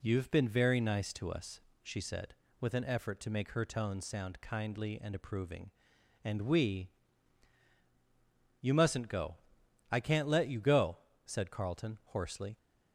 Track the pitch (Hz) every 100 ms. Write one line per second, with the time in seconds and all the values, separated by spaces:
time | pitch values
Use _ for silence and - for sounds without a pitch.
0 | 113 123 131 156 123 117 123 127 113 101
1 | 95 - 90 85 - - _ _ - 104
2 | - 90 92 - _ _ 120 123 123 123
3 | - 98 110 107 101 120 113 113 107 98
4 | - 107 92 90 - 110 107 104 107 107
5 | 104 98 - 101 87 87 92 _ _ _
6 | _ _ 113 104 107 165 117 95 92 _
7 | _ _ _ _ _ _ _ _ _ _
8 | _ _ _ _ _ _ 123 147 165 135
9 | 113 95 78 82 _ _ _ _ _ 120
10 | - 156 143 156 135 120 127 143 85 85
11 | _ _ - - 95 - 95 85 113 110
12 | _ 107 85 - 98 110 _ _ _